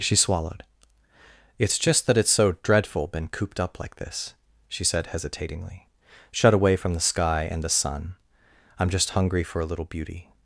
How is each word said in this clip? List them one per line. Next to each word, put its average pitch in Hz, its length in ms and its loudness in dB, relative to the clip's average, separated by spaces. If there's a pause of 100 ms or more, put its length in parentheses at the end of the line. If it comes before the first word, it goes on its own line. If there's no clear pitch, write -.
She - 140 0
swallowed. 82 480 0 (960)
"It's - 180 0
just - 300 2
that 113 100 4
it's 107 140 4
so 101 220 4 (100)
dreadful 101 440 2
been 80 200 -6
cooped - 320 -6
up - 200 -4
like - 180 -12
this," - 360 -10 (340)
she - 160 -10
said - 240 -2
hesitatingly, 85 800 -10 (440)
"shut 113 220 6
away 98 220 6
from 90 200 -4
the 82 40 -6
sky 80 440 0
and 82 200 -6
the 80 60 -6
Sun. 73 460 -2 (640)
I'm 95 100 2
just 92 220 0
hungry 92 320 2
for - 180 -4
a 82 40 0
little 82 200 -6
beauty." 82 460 -10 (140)